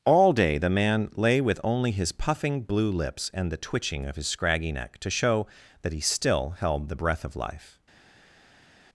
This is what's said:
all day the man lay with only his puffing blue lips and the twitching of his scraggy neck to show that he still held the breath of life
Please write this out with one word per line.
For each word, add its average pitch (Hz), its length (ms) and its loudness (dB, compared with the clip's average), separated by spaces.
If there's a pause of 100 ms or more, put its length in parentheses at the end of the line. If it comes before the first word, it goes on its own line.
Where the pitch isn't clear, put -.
all 175 300 6
day 85 240 4
the 90 120 2
man 104 440 2
lay 117 280 2
with 110 220 0
only 120 280 0
his 98 200 -2
puffing 143 500 -2
blue 107 300 0
lips 82 440 -4
and 90 160 -2
the 80 60 -6
twitching - 500 -6
of 69 80 -8
his 73 120 -6
scraggy 80 440 -2
neck 62 300 -10
to 95 100 -6
show 110 340 0 (380)
that 82 100 -4
he 78 60 -6
still 78 600 -2
held 76 300 -2
the - 60 -6
breath 80 320 -2
of 76 100 -10
life - 460 -10 (1120)